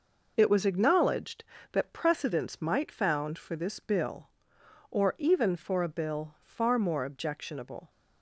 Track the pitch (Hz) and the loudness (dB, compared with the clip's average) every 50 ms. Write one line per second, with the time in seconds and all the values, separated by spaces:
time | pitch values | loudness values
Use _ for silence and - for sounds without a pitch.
0 | _ _ _ _ _ _ _ - 214 - 208 196 196 202 180 180 214 269 359 370 | _ _ _ _ _ _ _ 2 4 4 4 2 2 0 0 2 4 4 4 4
1 | 269 156 131 123 - - - - - _ - - - _ - 196 - _ - - | 4 2 0 -2 -6 -8 -14 -14 -16 _ -20 -20 -20 _ -2 -2 -2 _ -10 0
2 | - 330 339 - - 233 185 160 127 - - _ 156 160 180 254 302 - - - | 2 2 2 2 0 -2 0 -2 -2 -4 -8 _ -4 -2 -2 -2 -2 -6 -4 -2
3 | 214 175 151 147 147 151 160 - - - 170 151 165 208 - - _ - 208 185 | 0 0 0 0 -2 -6 -8 -10 -8 -10 -8 -6 -6 -6 -8 -10 _ -2 -2 0
4 | 156 - - - - _ _ _ _ _ _ _ - - - - - _ - 208 | 0 -2 -6 -12 -16 _ _ _ _ _ _ _ -20 -20 -20 -20 -20 _ 0 2
5 | 196 190 - - - 302 370 311 247 196 180 170 - - 190 185 175 165 - - | 2 2 0 0 2 2 4 4 4 0 0 -2 -2 -2 0 0 0 -2 -2 -4
6 | 156 156 151 151 156 156 - _ _ _ - - 226 233 247 240 208 180 160 143 | -4 -2 -2 -4 -6 -8 -14 _ _ _ -4 -2 0 2 2 2 2 0 0 0
7 | 127 139 139 - - 156 147 - - - 156 135 120 - - - 165 _ _ _ | -2 -4 -6 -6 -6 -6 -6 -6 -10 -10 -10 -10 -10 -10 -12 -12 -12 _ _ _
8 | _ _ _ _ | _ _ _ _